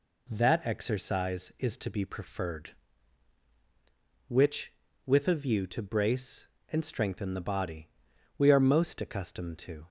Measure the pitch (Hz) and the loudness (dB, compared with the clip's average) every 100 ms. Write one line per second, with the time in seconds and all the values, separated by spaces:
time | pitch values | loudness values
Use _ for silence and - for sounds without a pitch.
0 | _ _ - 110 120 165 117 104 - 104 | _ _ -10 0 2 2 0 -4 -2 -4
1 | - 95 92 90 - - 123 - 110 101 | -2 -2 -2 -4 -8 -4 -4 -2 -4 -2
2 | 98 - - - 87 80 - - _ _ | -4 -6 -10 -4 -4 -4 -12 -20 _ _
3 | _ _ _ _ _ _ _ _ _ _ | _ _ _ _ _ _ _ _ _ _
4 | _ _ _ 123 143 - - _ _ _ | _ _ _ 4 4 2 -10 _ _ _
5 | - 139 139 160 139 107 92 - 101 110 | 2 2 2 -2 2 0 0 -6 -2 0
6 | 104 127 - - - _ _ 156 - - | 2 0 -4 -8 -12 _ _ -4 -2 -2
7 | 104 92 95 92 90 98 90 80 - _ | -2 -2 -4 -4 -2 -2 -4 -8 -16 _
8 | _ _ _ - 139 139 135 151 170 - | _ _ _ 4 6 8 6 4 2 -4
9 | 98 104 92 - 87 80 - 78 78 | -4 -4 -6 -6 -6 -8 -10 -12 -12